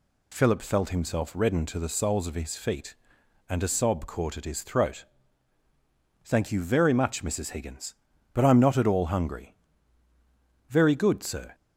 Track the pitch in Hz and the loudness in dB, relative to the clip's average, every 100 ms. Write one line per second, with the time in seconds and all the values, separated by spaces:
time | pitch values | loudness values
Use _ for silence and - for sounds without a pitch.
0 | _ _ _ - 127 98 - 101 92 92 | _ _ _ 0 2 2 0 -2 0 -2
1 | 82 85 78 87 110 92 78 87 80 - | -2 -4 -6 -2 0 0 -2 -4 -6 -2
2 | 104 104 85 82 78 - - 78 - - | 0 -2 -2 -6 -8 -6 -6 -6 -10 -20
3 | _ _ _ _ _ 90 90 - 117 87 | _ _ _ _ _ -4 -2 0 0 -2
4 | - - 80 80 78 73 - 131 82 - | -6 -6 -6 -6 -10 -10 -4 0 0 -4
5 | - _ _ _ _ _ _ _ _ _ | -20 _ _ _ _ _ _ _ _ _
6 | _ _ - 113 101 101 85 135 165 123 | _ _ -2 0 0 -4 0 2 4 2
7 | 131 - 85 80 78 78 69 67 - _ | 0 -2 -8 -8 -8 -10 -12 -14 -16 _
8 | _ _ _ - 135 123 135 131 110 95 | _ _ _ 2 6 8 6 4 2 2
9 | 82 95 80 67 - _ _ _ _ _ | 0 0 -2 -6 -14 _ _ _ _ _
10 | _ _ _ _ _ _ _ 147 156 139 | _ _ _ _ _ _ _ 4 4 4
11 | 196 - - 71 64 - _ | 2 0 -6 -10 -12 -20 _